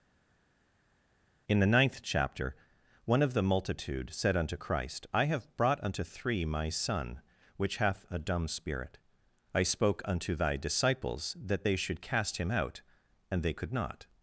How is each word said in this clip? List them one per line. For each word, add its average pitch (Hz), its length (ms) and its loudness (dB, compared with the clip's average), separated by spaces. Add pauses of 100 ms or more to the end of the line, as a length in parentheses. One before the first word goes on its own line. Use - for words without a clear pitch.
(1500)
In 104 120 6
the 98 60 8
ninth 123 360 4
chapter 67 540 -2 (480)
one 123 180 4
of 131 100 2
the 110 100 4
multitude 87 720 0
said 98 220 0
unto 82 220 0
Christ: - 580 -6
"I 123 120 2
have 147 280 -4
brought 127 280 2
unto 95 200 -2
three 101 420 -2
my 78 240 0
son 69 520 -4 (360)
which 98 200 -2
hath 101 340 0
a 87 80 -2
dumb 85 300 0
spirit. 65 500 -8 (560)
I 90 80 4
spoke - 420 2
unto 90 300 -2
thy 73 220 2
disciples 78 800 -2
that 98 260 -2
they 101 140 2
should 87 240 -4
cast - 380 -4
him 87 120 -2
out, 85 300 -2 (500)
and 87 120 0
they 80 100 2
could 87 220 -6
not." 95 320 -6 (160)